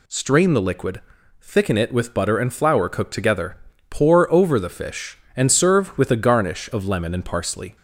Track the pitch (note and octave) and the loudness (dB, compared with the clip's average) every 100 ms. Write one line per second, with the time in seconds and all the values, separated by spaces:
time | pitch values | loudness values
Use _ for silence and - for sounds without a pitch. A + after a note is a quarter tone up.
0 | _ - - C#3+ F#3 C3 F#2 F2+ F#2 F#2+ | _ -8 -4 -2 0 0 -2 -4 -8 -10
1 | - _ _ _ - G#3 G3+ G#2 A2+ B2 | -20 _ _ _ -4 -2 0 0 0 -2
2 | A#2 - G2 G#2+ B2 - D#3 C3+ F2+ - | -2 -2 0 0 -2 -2 0 0 -2 -4
3 | G2+ - G#2+ F#2+ E2+ - - _ _ - | -6 -2 -2 -2 -4 -10 -20 _ _ 0
4 | D3 F3 F3 E3 F#3 B2+ F2 - - - | 4 6 6 4 4 2 -2 -8 -10 -10
5 | - - _ - C3 - F3+ G3 F#3 - | -12 -16 _ 0 2 4 4 4 0 -2
6 | C3 A#2+ A#2+ A#2+ F#2 - - A2+ F#2+ F#2 | 2 2 4 2 2 -6 -6 -6 -2 -2
7 | E2 F2+ - F2 - - F#2+ - | -2 -4 -4 -6 -6 -8 -12 -14